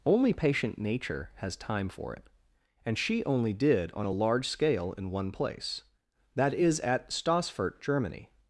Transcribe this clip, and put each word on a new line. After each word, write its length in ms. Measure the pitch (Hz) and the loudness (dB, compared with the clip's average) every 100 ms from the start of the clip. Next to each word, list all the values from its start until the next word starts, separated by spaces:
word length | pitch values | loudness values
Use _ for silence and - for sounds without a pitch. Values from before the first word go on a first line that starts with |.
Only 280 | - 220 262 | 4 4 4
patient 440 | - 151 139 113 - | 4 2 2 -2 -2
Nature 540 | 104 120 - 71 - | -2 -2 -2 -6 -6
has 200 | - 95 | -8 -8
time 340 | - - 104 95 | -6 -4 -2 -2
for 260 | - 62 | -6 -10
it 140 | - - _ _ _ _ _ 117 | -10 -16 _ _ _ _ _ -4
and 80 | 110 | -2
she 260 | - 226 | 0 0
only 280 | - 131 113 | 2 2 2
did 380 | 101 143 110 82 | 2 4 4 0
on 140 | - | -4
a 60 | 104 | -2
large 380 | 95 110 123 131 | 2 2 2 0
scale 460 | - 151 107 90 | 0 0 2 -2
in 160 | - 95 | -6 -4
one 220 | 95 95 | -4 -4
place, 500 | - 143 - - - - _ _ _ _ 123 | -4 -6 -4 -10 -10 -14 _ _ _ _ 0
that 180 | 139 | 0
is 260 | - 170 156 | 4 2 2
at 280 | 123 127 - | 0 -2 -2
Stassfurt, 720 | - - 170 175 - 92 - | -4 0 0 0 -4 -4 -4
Germany. 480 | - 143 104 - - _ | -2 0 0 -6 -16 _